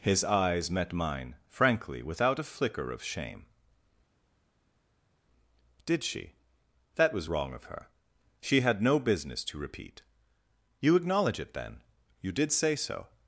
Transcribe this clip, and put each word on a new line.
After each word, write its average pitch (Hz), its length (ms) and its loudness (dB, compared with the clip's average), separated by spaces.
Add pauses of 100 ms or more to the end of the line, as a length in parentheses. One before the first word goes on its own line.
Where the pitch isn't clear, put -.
His 95 220 4
eyes 90 480 2
met 87 220 -2
mine, 71 420 -4 (120)
frankly, 110 540 0
without 120 380 0
a 151 100 -8
flicker 73 420 -2
of - 120 -8
shame. 57 420 -8 (2500)
"Did 165 160 2
she? - 320 -8 (640)
That 160 160 4
was 87 160 -4
wrong 71 260 -2
of - 120 -14
her. - 220 -12 (540)
She 135 180 4
had 117 220 2
no 139 180 4
business 85 460 0
to 73 180 -8
repeat" - 380 -12 (800)
"You 160 160 6
acknowledge 175 420 0
it, - 140 -10
then! 58 280 -8 (380)
You 92 140 -4
did 151 180 0
say 156 240 2
so?" - 320 -8 (200)